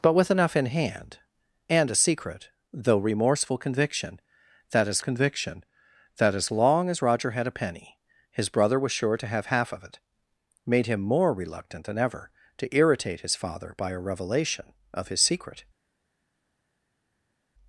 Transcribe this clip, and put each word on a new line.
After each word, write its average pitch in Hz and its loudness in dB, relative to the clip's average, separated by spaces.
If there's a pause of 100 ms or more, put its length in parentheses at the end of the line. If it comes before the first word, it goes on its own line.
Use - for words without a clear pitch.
But 160 6
with 180 4
enough 185 2
in 139 4
hand, 127 -4 (500)
and 156 2
a 101 -2
secret, - 0 (240)
though 117 4
remorseful, 110 2
conviction 127 -4 (520)
that 110 4
as - -2
conviction 135 -2 (540)
that 104 4
as 95 -4
long 147 2
as 160 -4
Roger 120 2
had 120 -4
a 127 -4
penny - -10 (320)
his 104 -4
brother 113 4
was 135 -2
sure 113 0
to 117 -8
have 107 -4
half 120 0
of - -14
it, - -20 (680)
made 120 2
him 110 -2
more 139 0
reluctant 85 -10
than 104 -8
ever 120 -4 (280)
to - -8
irritate 139 2
his - -4
father 85 -8
by 95 -4
a 92 -6
revelation 98 -4 (180)
of 92 -8
his - 0
secret. - -2 (2000)